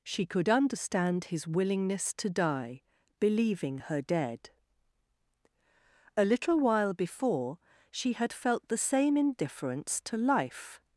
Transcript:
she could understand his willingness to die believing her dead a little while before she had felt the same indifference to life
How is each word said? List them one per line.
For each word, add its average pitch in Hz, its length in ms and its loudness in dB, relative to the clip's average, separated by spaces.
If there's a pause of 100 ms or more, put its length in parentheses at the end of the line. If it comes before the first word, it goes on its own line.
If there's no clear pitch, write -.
she - 220 -4
could 180 240 0
understand 190 760 2
his 160 220 -6
willingness 190 640 0
to - 160 -4
die 139 520 -2 (380)
believing 208 580 0
her 143 260 -4
dead 135 480 -2 (1700)
a 202 80 6
little 247 380 4
while 214 340 4
before 175 680 -2 (320)
she 247 220 -4
had 233 180 -2
felt - 360 -2
the 226 100 -2
same 285 400 2
indifference 151 840 -2
to - 160 -6
life 220 640 -2 (160)